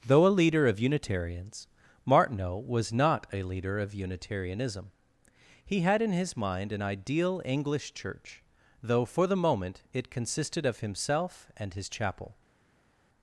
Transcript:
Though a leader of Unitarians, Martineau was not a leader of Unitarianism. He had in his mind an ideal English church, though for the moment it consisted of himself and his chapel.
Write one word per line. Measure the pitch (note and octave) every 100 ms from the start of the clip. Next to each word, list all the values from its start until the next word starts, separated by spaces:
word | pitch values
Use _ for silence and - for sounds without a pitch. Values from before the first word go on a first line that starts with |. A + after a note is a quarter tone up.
Though | A2+ C#3+
a | F#3 G3+
leader | E3 D#3+ C3
of | G2+
Unitarians, | B2 D3 - F#2 E2+ F2 G2 - - _ _ _
Martineau | - C#3+ F3+ G#2+ F2+ F#2
was | B2+ A#2 G#2+
not | A2+ D3+ C#3 -
a | G2
leader | F#2 F#2 F#2 G2+
of | G2+
Unitarianism. | G#2 F#2 F#2 - G2+ F2+ G2 C3 G2+ F#2+ _ _ _ _ _ _ -
He | - G3
had | E3+ G#3+
in | A3+
his | F3 F3+
mind | - G2 F#2 G2+
an | G#2
ideal | G2+ G2 F#2+ D3+ F3+ F#3
English | - C#3 C#3+ D3 -
church, | - F#2+ - - - _ _ _ _
though | A2+ A#2+
for | A#2+ - F3+
the |
moment | F#3+ E3+ A2+ F#2 - _
it | B2+ -
consisted | - A#2 - - E3+
of | C#3+ A2+
himself | G#2+ G2+ - D3+ F3+ - -
and | - G2+
his | G2+ F#2
chapel. | - G#2 - - - _ _ _ _ _ _ _ _